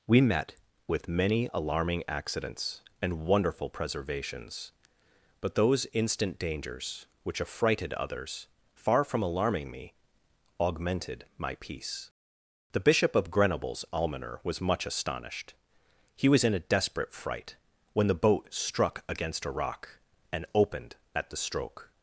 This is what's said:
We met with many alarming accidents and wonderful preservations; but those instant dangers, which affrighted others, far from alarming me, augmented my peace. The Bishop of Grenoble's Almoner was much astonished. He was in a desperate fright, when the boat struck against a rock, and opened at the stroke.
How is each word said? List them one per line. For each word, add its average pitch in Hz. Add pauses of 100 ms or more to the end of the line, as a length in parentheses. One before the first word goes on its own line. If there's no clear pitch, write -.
We 117
met 101 (320)
with 80
many 101
alarming 82
accidents - (200)
and 82
wonderful 90
preservations; 71 (720)
but 95
those 123
instant 110
dangers, 69 (200)
which -
affrighted 104
others, - (260)
far 131
from 113
alarming 87
me, 64 (680)
augmented 85 (120)
my 67
peace. - (600)
The 107
Bishop 165
of 90
Grenoble's 78
Almoner 67
was 87
much 90
astonished. - (600)
He 135
was 139
in 107
a 87
desperate -
fright, - (360)
when 107
the 98
boat 104
struck -
against 82
a 71
rock, 69 (420)
and 82 (100)
opened 71 (180)
at -
the -
stroke. - (120)